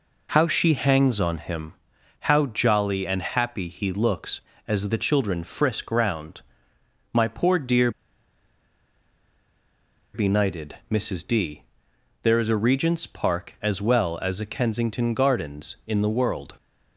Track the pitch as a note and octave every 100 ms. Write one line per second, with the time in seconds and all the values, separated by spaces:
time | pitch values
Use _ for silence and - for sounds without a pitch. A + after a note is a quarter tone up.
0 | _ _ - D3+ E3 - E3+ C#3+ C3+ C3+
1 | C3+ G#2 F2 E2 - E2 D#2 - _ _
2 | _ _ - D3+ C#3+ G#2 A#2+ G#2 G2+ G2
3 | F2+ F#2+ - B2+ A#2+ - F2 - G2 F#2
4 | A2+ F2+ - - _ _ - G#2 G2+ G#2+
5 | - D3 A2 F2 E2+ - C#3+ - - A#2
6 | A2 D#2+ D#2 - - _ _ _ _ _
7 | _ A#2+ A2+ - F3 F3+ B2+ B2 B2 -
8 | _ _ _ _ _ _ _ _ _ _
9 | _ _ _ _ _ _ _ _ _ _
10 | _ - G2+ G#2 G2+ E2+ D2 - _ G#2+
11 | - F2+ - A2+ E2 D2+ _ _ _ _
12 | _ _ A2+ A#2 A2 G#2+ A#2 C3+ E3 E3+
13 | - - F#2+ F2 - - G#2+ G2 G#2 B2
14 | F2 E2 F#2 F#2+ G#2+ - A#2+ A2 A#2 A#2
15 | A#2+ A#2 C3+ A#2 D2+ D2 - - - G#2
16 | G#2 A2 B2 D#2+ C#2+ - _ _ _